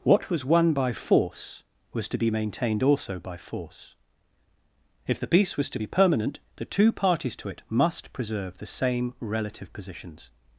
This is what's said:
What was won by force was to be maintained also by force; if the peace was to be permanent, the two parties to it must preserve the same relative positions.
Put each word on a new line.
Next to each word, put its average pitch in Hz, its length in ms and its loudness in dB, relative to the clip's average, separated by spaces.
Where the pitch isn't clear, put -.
What 165 280 4
was 156 120 -2
won 165 300 4
by 131 200 0
force - 680 0
was 113 140 -4
to - 100 -2
be 110 140 2
maintained 110 500 0
also 131 380 2
by 87 180 -10
force; - 580 -12
if 123 140 0
the - 80 -2
peace - 300 4
was 143 140 0
to - 80 -4
be 110 100 -2
permanent, 156 520 2
the - 80 -6
two 214 280 2
parties 175 440 0
to - 120 -8
it 92 220 -8
must 143 420 0
preserve 101 460 -6
the 101 100 -10
same 123 540 -2
relative 107 500 -4
positions. 90 600 -12